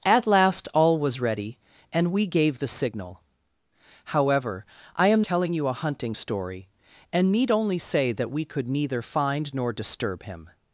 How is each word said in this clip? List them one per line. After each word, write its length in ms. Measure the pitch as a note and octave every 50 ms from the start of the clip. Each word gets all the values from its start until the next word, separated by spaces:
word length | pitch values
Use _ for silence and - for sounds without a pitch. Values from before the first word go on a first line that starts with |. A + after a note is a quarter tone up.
| _
At 200 | F#3+ G#3+ B3 A#3+
last 420 | A3 G#3 F#3+ F#3+ F#3+ F#3 - - - -
all 240 | D#3 D#3+ E3 E3
was 240 | D#3 D3 C#3 A#2+ B2+
ready, 380 | B2 A#2 A2 G#2+ G2+ G#2+ B2+ _ _ _ _ _ _ _ -
and 180 | E3 F3 F3
we 140 | F3+ G3+ G#3+
gave 320 | F3+ - E3+ D#3 D#3 C3+
the 100 | - C#3+
signal. 540 | B2 - - - A#2+ G#2+ G#2+ F#2 F2+ E2+ - _ _ _ _ _ _ _ _ _ _ _ _ _ - - - _
However, 600 | - - D3+ C#3 C#3 C#3 C#3 B2+ A#2 F#2+ F#2+ - _ - - - - _
I 140 | - F3+ G3+
am 120 | A3 A3 G#3
telling 300 | - F#3 F3 F3+ E3 F3
you 120 | D#3+ C#3+
a 140 | C3 B2 -
hunting 340 | - D#3 C#3+ - - A#2
story, 560 | A2 - - - A2+ G2 F#2 F#2 F#2 F#2 F#2+ _ _ _ _ _ _ - _ _
and 200 | - F3 F#3 F#3+
need 180 | G3 A3+ C4 B3
only 280 | A3+ G#3+ A3 G#3 F#3 E3+
say 340 | - - - D#3 C3+ B2
that 180 | A2 G2+ B2 G2+
we 140 | B2+ D3+ D#3+
could 240 | _ - C#3+ B2 A#2+
neither 340 | C3+ C#3+ D3 C3 C3 A#2+
find 500 | A2+ - - D#3 C#3+ C#3 C#3+ D3 D#3 C#3+ C#3
nor 180 | C3+ B2 A#2+
disturb 520 | A2+ - G#2+ - - _ B2+ G#2 F#2 F2 -
him. 260 | G#2 F2+ E2 D#2+ E2 _ _ _ _